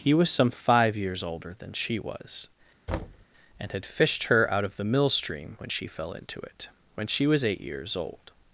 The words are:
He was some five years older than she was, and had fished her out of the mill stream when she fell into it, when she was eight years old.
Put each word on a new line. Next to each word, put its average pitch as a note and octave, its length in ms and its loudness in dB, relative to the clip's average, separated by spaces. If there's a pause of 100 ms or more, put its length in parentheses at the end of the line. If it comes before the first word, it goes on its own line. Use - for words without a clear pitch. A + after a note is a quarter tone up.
He C#3+ 120 6
was E3+ 160 4
some B2 180 4
five A#2 480 4
years F#2 240 -2
older E2+ 340 -8
than - 180 -16
she - 260 -4
was, - 500 -10 (1080)
and - 140 -8
had G2 120 -6
fished - 400 0
her A2+ 240 6
out G2+ 140 0
of G2 140 -6
the G2+ 80 -4
mill C3+ 240 2
stream D#2+ 500 -4
when - 120 -12
she - 200 -6
fell E2 240 -8
into - 280 -12
it, - 280 -12 (280)
when G#2+ 120 -4
she - 180 2
was D3 200 4
eight G2+ 160 -2
years C#2+ 340 -6
old. - 360 -8 (220)